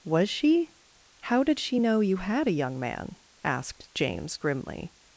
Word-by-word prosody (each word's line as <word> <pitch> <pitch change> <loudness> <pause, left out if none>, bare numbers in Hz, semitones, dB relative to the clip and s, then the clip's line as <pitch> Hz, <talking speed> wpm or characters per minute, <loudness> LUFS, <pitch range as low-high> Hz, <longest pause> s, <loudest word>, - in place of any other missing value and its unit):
"Was 165 +5 +2
she? 315 +6 +3 0.5
How 245 +2 +3
did 300 -1 +2
she 250 -2 0
know 225 -2 +4
you 195 -2 +3
had 215 +10 0
a 165 -8 +1
young 130 -1 -3
man?" 120 -1 -6 0.3
asked - - -4
James, - - -2
grimly. 140 -4 -5
210 Hz, 165 wpm, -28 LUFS, -, 0.5 s, know